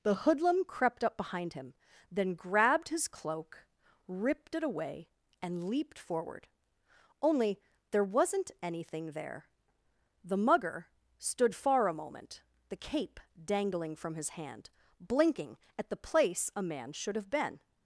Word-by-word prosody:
The 210 -1 +4
hoodlum 350 - +4
crept 245 -5 +1
up 225 - +2
behind 180 -4 -5
him, 130 -3 -12 0.4
then 185 0 0
grabbed 215 - +5
his 325 0 +1
cloak, 160 +1 -8 0.4
ripped 280 - -2
it 325 - -2
away, 225 - -4 0.3
and 175 -1 -5
leaped 270 - -3
forward. 165 -2 -6 0.7
Only 235 -10 +3 0.3
there 205 -1 +5
wasn't 335 - +2
anything 165 -2 -6
there. 155 - -9 0.8
The 190 +2 -1
mugger 300 - +3 0.3
stood 240 -2 +2
far 265 -6 +4
a 175 - 0
moment, 155 - -12 0.3
the - - -7
cape - - -5 0.2
dangling 180 -5 -1
from 160 +1 -7
his 155 -2 -3
hand, 155 -5 -12 0.3
blinking 280 - +2 0.2
at - - -6
the - - -4
place 305 - +3
a 205 - -2
man 145 -6 -6
should 205 +5 -4
have 210 -3 -4
been. 290 +5 -1
200 Hz, 140 wpm, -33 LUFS, 170-280 Hz, 0.8 s, grabbed